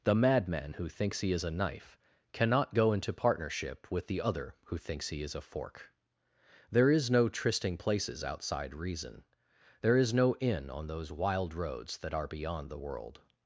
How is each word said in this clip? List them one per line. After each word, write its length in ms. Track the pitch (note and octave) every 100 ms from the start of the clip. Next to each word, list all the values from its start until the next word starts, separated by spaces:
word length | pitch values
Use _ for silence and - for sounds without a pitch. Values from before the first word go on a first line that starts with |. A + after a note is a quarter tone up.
The 120 | -
madman 580 | G#2+ B2+ C3 F#2 D#2+ C#2
who 160 | D#2+ E2+
thinks 320 | - G2+ -
he 120 | G2
is 120 | F2+
a 80 | E2+
knife 460 | E2 F#2+ C#2+ - _ _ _ _
cannot 420 | - A#2 B2+ -
go 200 | A#2 A2
into 180 | G#2 -
partnership 800 | F#2 A#2+ D#2 D2+ - C2+ C#2 -
with 160 | F2+ -
the 140 | F2+
other 340 | G#2+ D#2+ C2 - -
who 120 | E2+
thinks 320 | - D2+ -
he 120 | D2+
is 140 | D2 D2
a 60 |
fork. 500 | - D2+ B1+ - - _ _ _ _ _ _ - _
There 180 | A2+ C3
is 200 | D#3 A#2+
no 180 | B2 A#2
trysting 480 | - B2 - G2 F2
places 460 | - G#2 - -
outside 500 | D2 D2 - C#2+ C#2
reason; 500 | C#2+ F2+ D#2+ C2 G#1+ - _ _ _ _ _
there 160 | A2 B2+
is 160 | B2
no 220 | B2 B2+ B2
inn 340 | B2+ E2+ C#2
on 180 | C2 D#2
those 240 | D#2+ D2+
wild 420 | D2+ F#2+ F#2+ F2+
roads 440 | D#2+ E2 B1 A#1 -
that 160 | E2
are 140 | D#2 D2
beyond 420 | D#2 D#2 E2 C#2+
the 80 |
world. 460 | D2 C#2+ B1+ A1+ - _ _